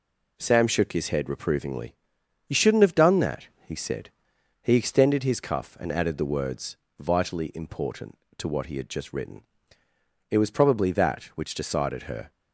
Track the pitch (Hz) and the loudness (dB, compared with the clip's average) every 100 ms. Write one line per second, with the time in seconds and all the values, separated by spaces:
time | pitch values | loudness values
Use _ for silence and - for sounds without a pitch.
0 | _ _ _ _ - 117 117 - 101 85 | _ _ _ _ 2 4 4 2 0 -2
1 | - 76 69 69 - 71 69 64 58 _ | -2 -4 -4 -4 -2 -2 -2 -8 -10 _
2 | _ _ _ _ _ 143 214 220 202 160 | _ _ _ _ _ 2 4 6 4 6
3 | 160 190 101 58 - _ _ 80 - 53 | 6 6 0 -4 -16 _ _ -10 -6 -8
4 | - _ _ _ _ _ - 123 - - | -8 _ _ _ _ _ 2 2 4 4
5 | 135 143 131 117 - 71 - - 85 76 | 4 2 -2 -4 -4 -6 -6 -10 -6 -2
6 | 85 73 73 71 67 64 - - _ _ | -2 -2 -2 -2 -4 -6 -12 -16 _ _
7 | 71 87 90 87 80 - 80 - 69 - | 0 0 0 -4 -6 -8 -10 -6 -6 -6
8 | - - _ - 85 73 69 69 60 73 | -14 -16 _ -10 -4 -4 -4 -8 -8 -10
9 | - 67 50 52 _ _ _ _ _ _ | -8 -8 -8 -14 _ _ _ _ _ _
10 | _ _ _ 107 107 - 143 117 92 92 | _ _ _ 0 0 4 4 4 0 2
11 | 85 - - - 76 - 76 76 71 64 | 0 -2 -12 -10 -8 -8 -4 -2 -2 -6
12 | - 57 55 _ _ | -10 -12 -12 _ _